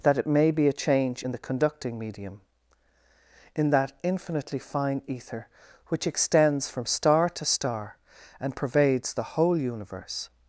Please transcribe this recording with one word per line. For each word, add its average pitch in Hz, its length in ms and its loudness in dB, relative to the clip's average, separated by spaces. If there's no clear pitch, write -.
That 143 140 4
it 127 100 -2
may 151 240 4
be 151 160 2
a 135 60 4
change 135 500 0
in 127 140 -4
the 123 80 -6
conducting 127 580 -2
medium, 101 440 -10
in 151 160 2
that 135 220 2
infinitely 170 560 -4
fine 139 480 -2
ether 120 400 -8
which - 200 -4
extends 151 640 2
from 120 160 -8
star 160 440 2
to - 160 -8
star 110 520 -4
and 135 160 -6
pervades 135 560 2
the - 240 -6
whole 170 200 4
universe. 113 720 -6